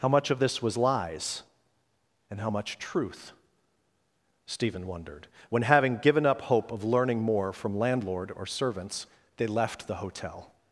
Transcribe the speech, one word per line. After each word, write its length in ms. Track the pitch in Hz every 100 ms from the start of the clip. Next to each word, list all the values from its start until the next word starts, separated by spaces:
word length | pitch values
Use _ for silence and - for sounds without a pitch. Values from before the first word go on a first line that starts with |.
How 80 | 131
much 220 | 143 -
of 100 | 131
this 220 | 131 -
was 160 | 117 113
lies 640 | 127 131 85 80 - - - _ _ _ _ _ _ _ _
and 100 | 104
how 100 | 107
much 300 | 104 107 -
truth? 540 | - 180 104 - - - _ _ _ _ _ _ _ _ _ _ -
Stephen 400 | - 117 90 92
wondered, 400 | 87 78 73 - - -
when, 140 | 117
having 340 | 117 147 131 113
given 260 | 139 147
up 180 | 147 135
hope 280 | - 117 -
of 140 | 110
learning 360 | 107 123 127 117
more 320 | 110 107 95
from 240 | 92 110 101
landlord 560 | 120 127 98 90 95 -
or 100 | 95
servants, 600 | - 131 95 95 - - _ _ -
they 100 | 117
left 400 | 107 110 - -
the 80 | 92
hotel. 580 | 98 - 87 90 - _ _